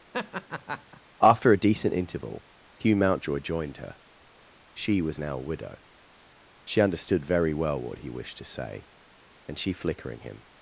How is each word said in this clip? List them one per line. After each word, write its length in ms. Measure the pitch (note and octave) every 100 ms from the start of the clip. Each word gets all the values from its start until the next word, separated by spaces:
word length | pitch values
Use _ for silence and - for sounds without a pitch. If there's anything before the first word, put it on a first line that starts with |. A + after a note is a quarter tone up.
| - B3+ - F#3 - D3+ - C#3 - - - -
After 300 | A2 A#2 B2+
a 60 |
decent 380 | G2 G#2 G#2+ G2
interval, 520 | F2 F2+ C#2+ A1 - - - - -
Hugh 200 | A2+ G2+
Mountjoy 420 | F#2+ F#2 - C#2+
joined 380 | C#2+ E2 D2+ B1+
her. 180 | G1+ - - - - - - - -
She 280 | - - G2
was 200 | D#2 D2+
now 160 | D2+
a 120 | C2+ C2+
widow. 300 | D#2 G1+ G1+ - - - - - - - -
She 160 | - -
understood 420 | G2+ E2+ - F2+
very 300 | C#2+ F2 E2
well 260 | D2+ D#2 C#2
what 200 | A#1+ -
he 100 | C2+
wished 300 | A#1+ A#1 -
to 60 |
say, 420 | - - A#1 G1+ - - - - - - -
and 120 | D2+
she 160 | F#2+
flickering 460 | F2+ E2 D2+ B1+ A1+
him. 240 | A1+ G#1 - -